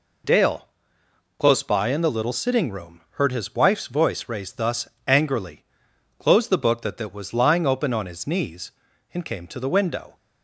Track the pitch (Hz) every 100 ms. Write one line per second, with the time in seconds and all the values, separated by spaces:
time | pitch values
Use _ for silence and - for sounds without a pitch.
0 | _ _ - 180 165 82 _ _ _ _
1 | _ _ _ _ 143 131 - 101 107 147
2 | 165 110 110 - 247 240 139 95 85 85
3 | _ - 139 123 98 117 151 214 - 127
4 | 151 90 - 110 95 - 117 120 - _
5 | - 139 151 123 90 73 _ _ _ _
6 | _ _ - 196 220 160 120 117 107 -
7 | 107 101 98 120 131 175 156 131 135 117
8 | 92 85 - 180 107 82 - _ _ _
9 | _ 175 170 98 87 131 131 185 190 90
10 | - _ _ _